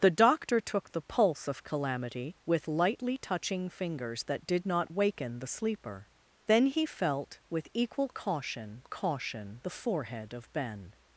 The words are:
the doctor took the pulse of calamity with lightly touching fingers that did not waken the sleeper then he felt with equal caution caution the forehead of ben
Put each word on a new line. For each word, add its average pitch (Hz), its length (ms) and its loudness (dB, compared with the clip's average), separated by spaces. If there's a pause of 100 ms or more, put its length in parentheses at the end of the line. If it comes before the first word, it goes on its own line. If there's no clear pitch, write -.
the 196 80 8
doctor 226 500 6
took - 340 -4
the 165 80 -2
pulse - 460 2
of 139 160 -4
calamity 131 800 -2
with 165 240 2
lightly 196 520 0
touching 185 500 -4
fingers 131 540 -4
that - 240 -4
did 180 200 0
not 175 240 0
waken 165 500 0
the 127 80 -6
sleeper 113 600 -6 (380)
then 233 220 6
he 311 180 0
felt 143 540 -2 (100)
with 165 240 -2
equal 240 340 0
caution 127 760 -4
caution 120 800 -4
the 185 100 -6
forehead 117 600 -4
of 120 180 -12
ben 104 420 -6 (220)